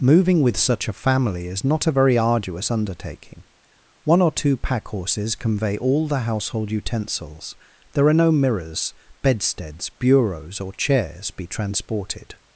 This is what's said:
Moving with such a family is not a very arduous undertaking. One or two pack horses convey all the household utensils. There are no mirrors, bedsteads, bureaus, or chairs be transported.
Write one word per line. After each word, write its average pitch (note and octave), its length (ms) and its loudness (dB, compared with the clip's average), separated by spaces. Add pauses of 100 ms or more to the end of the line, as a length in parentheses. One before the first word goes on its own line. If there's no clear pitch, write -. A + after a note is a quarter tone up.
Moving E3 380 6
with B2 160 2
such - 300 0
a - 60 -4
family A#2+ 520 0
is F#2 180 -6
not D3 220 0
a E3 60 4
very C3+ 260 4
arduous A2+ 540 0
undertaking. G2 720 -6 (600)
One E3 160 4
or F3 120 4
two C#3 260 0
pack - 300 -2
horses G#2 480 -4
convey G#2 420 -2
all C#3+ 300 0
the C#3+ 140 -2
household A2 500 -4
utensils. G2+ 840 -6 (360)
There C#3+ 160 4
are D3+ 60 4
no E3 180 4
mirrors, A#2 640 -2 (260)
bedsteads, F#2 680 -4
bureaus, G2 680 0
or F#2+ 140 -8
chairs F#2 560 -4
be - 160 -10
transported. - 880 -6 (220)